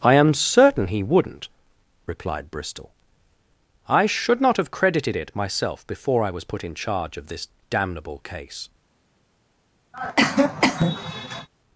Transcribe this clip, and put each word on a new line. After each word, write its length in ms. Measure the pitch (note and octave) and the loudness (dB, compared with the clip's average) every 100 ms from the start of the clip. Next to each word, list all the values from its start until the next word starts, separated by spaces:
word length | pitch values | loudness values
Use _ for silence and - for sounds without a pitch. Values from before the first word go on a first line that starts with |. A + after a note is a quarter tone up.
"I 120 | A#2+ | 8
am 180 | C#3 D3+ | 8 6
certain 540 | C#3+ - - C#4 C4+ F#2+ | 2 2 6 6 6 -2
he 160 | G#2+ | -2
wouldn't!" 460 | G2 F3 - C2+ - _ _ _ _ _ - | 2 2 0 -10 -18 _ _ _ _ _ -12
replied 420 | - F#2 D2+ D2+ | -8 -6 -8 -8
Bristol. 420 | D2+ D2+ - - _ _ _ _ _ _ _ _ _ - | -10 -10 -14 -18 _ _ _ _ _ _ _ _ _ 0
"I 200 | C#3+ G#3 | 2 2
should 340 | - - A#3+ | -2 0 2
not 160 | C4 G#3+ | 2 2
have 140 | D#3 | -2
credited 440 | - F#3+ D#3+ B2 | 0 2 2 -2
it 200 | F2+ D#2 | -4 -6
myself 500 | G#2 G2+ - A2 D2 | -6 -4 -2 -4 -6
before 380 | - G2 - B2 | -10 -8 0 0
I 80 | G#2 | 0
was 120 | F2 | -4
put 200 | - G#2 | -8 -10
in 100 | E2+ | -8
charge 440 | D#2+ - F#2+ D#2+ - | -8 -6 -4 -6 -10
of 100 | D2 | -12
this 220 | E2 - _ _ | -14 -14 _ _
damnable 480 | G#2+ F#2+ E2+ D2+ D2 | -2 -2 -4 -10 -14
case." 520 | - E2 C#2 - - _ _ _ _ _ _ _ _ _ _ _ _ - - - - - C#4+ - C#4 - E3+ - - G#3+ A#3 - - _ _ | -12 -12 -12 -16 -16 _ _ _ _ _ _ _ _ _ _ _ _ -10 -2 0 2 2 2 2 0 2 -2 -2 -10 -12 -14 -16 -18 _ _